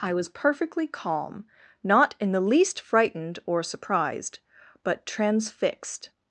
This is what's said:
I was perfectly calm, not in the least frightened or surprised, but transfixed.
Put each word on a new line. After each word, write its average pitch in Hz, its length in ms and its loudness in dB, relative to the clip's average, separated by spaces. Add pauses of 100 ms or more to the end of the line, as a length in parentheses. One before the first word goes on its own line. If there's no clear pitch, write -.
I 185 120 -2
was 175 160 -2
perfectly 311 580 0
calm, 175 580 -6 (380)
not 226 360 4
in 202 120 0
the 190 100 2
least 269 380 2
frightened 170 680 0
or 170 180 0
surprised, - 760 -4 (440)
but - 220 -2
transfixed. - 1040 -4 (180)